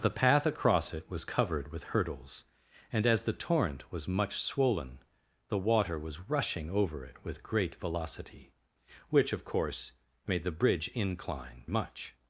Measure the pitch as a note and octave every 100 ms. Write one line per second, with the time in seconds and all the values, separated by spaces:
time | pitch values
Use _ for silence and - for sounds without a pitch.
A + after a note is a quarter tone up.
0 | G#2+ - C3 D3 D#3 D3+ B2 F2+ - D#2+
1 | - E2+ - - G2+ D2+ C#2+ E2 - A2
2 | E2+ C#2 C2 - _ _ _ - - A2+
3 | A2+ A2+ - G2 - E3 F2+ C#2 - F2
4 | F2 F#2+ G2+ - - - C3 F#2 C2+ B1+
5 | - _ _ _ _ G2+ G2 A2+ F#2 D#2+
6 | D#2+ D#2+ F#2+ D3 - F2 D#2 G2 F#2 D2
7 | B1+ - F2 D2+ - A2 F2 - F2+ E2
8 | E2 - - - - _ _ _ _ -
9 | - D3 - G2 - G2 D#2 - - _
10 | _ _ - F2+ E2+ D#2+ B2 F2 - B2
11 | G2 F2+ - C#2+ B1+ - - G#2+ G2 -
12 | - _